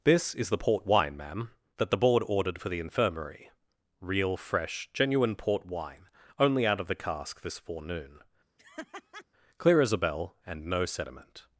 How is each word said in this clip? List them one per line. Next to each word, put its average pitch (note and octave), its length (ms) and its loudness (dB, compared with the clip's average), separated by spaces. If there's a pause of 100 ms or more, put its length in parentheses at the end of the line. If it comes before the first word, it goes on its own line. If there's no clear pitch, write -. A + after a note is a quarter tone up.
This E3+ 300 4
is - 160 -4
the G#2 80 2
port G#2 300 0
wine, E2 280 4
ma'am, D2+ 360 -10 (260)
that G#2 140 0
the A2 60 2
board A#2+ 280 6
ordered F#2 340 0
for - 100 -8
the F2 100 -2
infirmary; E2 720 -4 (480)
real, F#2 360 0
fresh, - 580 -4
genuine C3+ 420 2
port G#2 300 -2
wine; D#2+ 440 -8 (300)
only C3+ 260 4
out G#2 140 2
of F2+ 80 -6
the F#2+ 80 -2
cask - 460 -6
this - 180 -10
forenoon; D#2 600 -8 (1400)
clear E3+ 220 4
as A#2 140 2
a G#2+ 40 0
bell, E2 380 -4 (100)
and D#2+ 200 -10
no F2+ 200 0
sediment!" - 600 -12 (140)